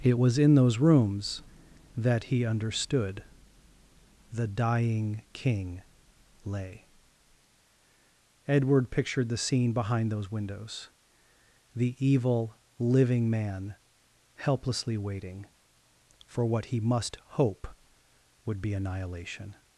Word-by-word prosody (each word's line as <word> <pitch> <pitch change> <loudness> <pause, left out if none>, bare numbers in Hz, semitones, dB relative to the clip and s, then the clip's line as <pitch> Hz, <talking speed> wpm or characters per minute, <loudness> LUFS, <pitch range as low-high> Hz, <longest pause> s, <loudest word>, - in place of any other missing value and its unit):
It 125 -2 +5
was 125 +2 +4
in 150 0 +8
those 125 -4 +6
rooms 110 -10 +4 0.5
that 120 0 +1
he 125 -2 0
understood 110 -1 -2 1.1
the 115 0 -2
dying 110 0 -1
king 95 -8 -3 0.6
lay. 100 -2 -9 1.6
Edward 140 -3 +4
pictured 130 -3 -1
the 120 - -2
scene 125 -2 +1
behind 115 -1 -1
those 105 -2 -5
windows, 105 0 -8 0.9
the 125 +1 -1
evil 125 -5 +2 0.2
living 125 -1 +4
man 105 -3 -3 0.6
helplessly 125 -4 -2
waiting 100 -1 -8 0.8
for 120 - -2
what 115 -2 -1
he 120 - -3
must 115 -1 -1
hope - - 0 0.8
would 110 -4 -5
be 105 0 -4
annihilation. 95 +1 -7
115 Hz, 100 wpm, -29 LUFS, 100-125 Hz, 1.6 s, in